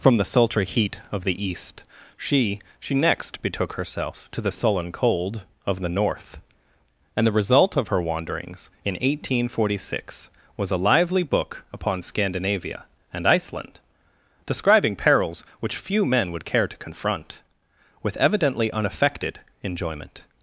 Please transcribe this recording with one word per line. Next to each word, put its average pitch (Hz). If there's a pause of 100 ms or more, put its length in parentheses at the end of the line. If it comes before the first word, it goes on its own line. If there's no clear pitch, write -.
From 123
the 101
sultry 113
heat 104 (120)
of 92
the 98
East - (340)
she 110 (200)
she -
next -
betook -
herself -
to -
the 101
sullen 92
cold 101 (220)
of 92
the 87
North; 95 (760)
and 113
the 107
result 123
of 120
her 95
wanderings 82 (120)
in 95
eighteen 131
forty 104
six - (260)
was 95
a 92
lively 170
book -
upon 95
Scandinavia 92 (280)
and 87
Iceland, - (680)
describing 151
perils 98 (160)
which -
few 208
men 117
would 82
care 107
to -
confront, - (600)
with -
evidently 143
unaffected - (240)
enjoyment. 82 (160)